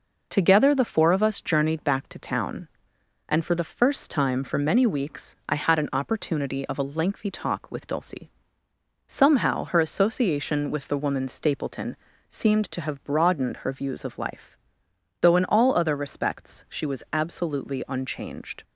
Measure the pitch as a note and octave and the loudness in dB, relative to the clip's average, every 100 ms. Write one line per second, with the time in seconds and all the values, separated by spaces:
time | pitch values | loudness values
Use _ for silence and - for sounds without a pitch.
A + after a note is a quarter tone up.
0 | _ _ _ - F3 G3 C#4 C4+ A#3+ - | _ _ _ 0 6 6 6 4 2 4
1 | D#3+ F#3+ G#3+ - - D#3 D#3 D#3 - C3+ | 4 4 2 -2 -2 0 2 0 0 -2
2 | - D3 - B2 E2 - E3+ _ _ _ | -4 -14 -4 -2 -2 -6 -12 _ _ _
3 | _ _ - D#3+ - E3+ E3 - B3+ C#4 | _ _ -2 -2 0 -2 -2 0 0 0
4 | - - C3+ B2+ C#3 C#3+ D3 A3 B3 D3 | -4 0 2 0 -2 0 2 2 2 0
5 | C#3+ - - _ - D3+ - D#3+ D3+ C3+ | -6 -10 -18 _ -4 -2 2 2 2 -2
6 | C#3+ A3 - D#3 C#3 C3+ C#3 C#3 C#3 D3+ | -2 -4 -2 -2 -2 -4 -4 -2 -2 0
7 | F3+ - G3+ - C3+ G2 - B2+ - - | -2 -2 -8 -4 -2 -4 -4 -10 -6 -8
8 | - - - _ _ _ _ _ _ _ | -6 -14 -14 _ _ _ _ _ _ _
9 | - - C#4+ C4+ D#3+ - D3+ F3 D#3+ - | -16 4 4 6 2 -2 0 0 0 2
10 | G#3 - A3 D3 - D3 D3 C#3+ - C#3+ | 0 2 0 0 0 -2 0 -4 -2 -2
11 | D3 C#3 C3 - D3+ C#3+ B2 - A#2+ - | 0 -2 -4 -2 -2 0 -4 -6 -8 -8
12 | _ _ _ - G#3+ G#3+ G#3 - D3 C#3 | _ _ _ -2 2 2 0 -4 -6 -6
13 | - D3 E3+ E3 B2+ - C3 C3+ C#3 - | -2 2 2 2 -2 -2 -6 -4 -6 -4
14 | - - A2 - - _ _ _ _ _ | -8 -6 -8 -8 -20 _ _ _ _ _
15 | _ _ F3 F3 - G#3+ B3+ - D#3+ C#3+ | _ _ 4 4 4 4 4 2 0 -2
16 | C#3+ - G#2+ - - - - - D3 C3+ | -6 -2 -4 -4 -14 -18 -12 -6 -4 -4
17 | - D#3 E3 - E3 C#3+ - C3+ - C3 | -4 -2 -2 -2 -2 -2 -4 -6 -4 -4
18 | C3 - G2 C#2 - - - | -4 -6 -8 -8 -10 -14 -14